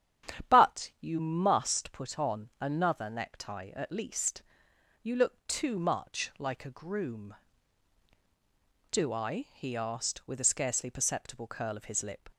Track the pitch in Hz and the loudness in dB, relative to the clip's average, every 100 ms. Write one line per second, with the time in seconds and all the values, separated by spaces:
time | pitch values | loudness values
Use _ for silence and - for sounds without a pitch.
0 | _ _ - - - - - - - _ | _ _ -14 -12 8 10 10 4 -12 _
1 | 156 165 160 165 196 127 - - - - | -4 -2 0 2 4 4 4 -2 -4 -10
2 | 131 - 139 107 107 _ 139 151 180 156 | -10 -2 -2 -2 -8 _ -4 2 2 0
3 | 107 117 101 - - 101 98 - - 208 | -4 -4 -6 -8 -10 -8 -8 -8 -6 -6
4 | - - - - - _ _ _ _ _ | -6 -4 -4 -4 -20 _ _ _ _ _
5 | 220 247 247 _ - - 294 202 170 110 | -6 2 2 _ -8 -2 0 2 2 0
6 | - - - - 139 127 139 - 160 208 | -2 -8 -8 -4 -4 -4 -10 -12 -6 -4
7 | 156 113 101 - _ _ _ _ _ _ | -4 -6 -12 -16 _ _ _ _ _ _
8 | _ _ _ _ _ _ _ _ _ - | _ _ _ _ _ _ _ _ _ 0
9 | 143 110 110 185 285 - 135 117 113 117 | 0 0 -2 -4 -8 -10 -6 -4 -4 -4
10 | - - - 131 127 - 131 - 127 - | -6 -8 -10 0 0 2 -2 -2 -6 -2
11 | - 135 - - 117 - 113 104 - 107 | -2 -2 -8 -12 -10 -6 -4 -4 -4 -4
12 | 104 - - | -4 -10 -14